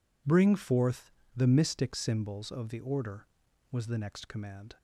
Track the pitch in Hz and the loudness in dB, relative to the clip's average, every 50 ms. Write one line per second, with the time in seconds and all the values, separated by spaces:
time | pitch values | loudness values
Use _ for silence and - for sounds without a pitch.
0 | _ _ _ _ _ 139 147 180 190 202 208 185 - - 127 123 123 127 123 - | _ _ _ _ _ 4 6 6 6 6 4 2 2 0 2 2 2 2 0 -4
1 | - _ _ _ _ _ _ 120 131 123 127 147 160 - - - 147 - - - | -10 _ _ _ _ _ _ 2 4 6 6 6 4 2 0 -4 -4 -4 -4 -6
2 | - - 117 110 107 104 101 101 107 - - 131 113 110 117 117 113 131 139 139 | -4 -4 -2 -2 -4 -6 -8 -10 -10 -10 -8 -10 -8 -8 -10 -10 -6 -4 -4 -4
3 | 117 107 98 104 - _ _ _ _ _ _ _ _ _ - 123 110 113 120 113 | -4 -6 -8 -12 -14 _ _ _ _ _ _ _ _ _ -6 -6 -4 -4 -4 -4
4 | 104 101 _ - - _ - 110 104 101 98 98 101 117 - _ | -4 -6 _ -14 -16 _ -10 -10 -10 -10 -12 -16 -18 -18 -20 _